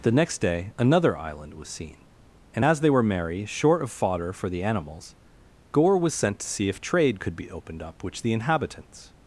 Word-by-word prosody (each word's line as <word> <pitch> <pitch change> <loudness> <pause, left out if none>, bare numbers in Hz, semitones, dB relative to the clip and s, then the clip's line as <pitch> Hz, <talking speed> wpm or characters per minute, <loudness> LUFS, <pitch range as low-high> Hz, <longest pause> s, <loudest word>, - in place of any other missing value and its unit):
The 115 - +3
next 160 +6 +2
day 85 +5 -2
another 160 +8 +5
island 75 -1 -12
was 80 -2 -16
seen, - - -13 0.5
and - - +2
as 160 +2 +4
they 155 0 +4
were 130 -4 +5
merry 90 -2 -2
short 150 +9 +2
of 130 - -6
fodder 90 -3 -2
for 95 +1 -6
the 90 0 -5
animals, 90 -8 -5 0.6
Gore 175 +7 +5
was 170 -4 0
sent 100 0 -1
to - - -6
see 100 -2 -2
if 100 - -4
trade 145 - +1
could 85 - -7
be - - -12
opened 80 0 -13
up 80 +3 -15
which 95 - -8
the 115 - -1
inhabitants. 120 +8 -3
105 Hz, 205 wpm, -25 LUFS, -, 0.6 s, another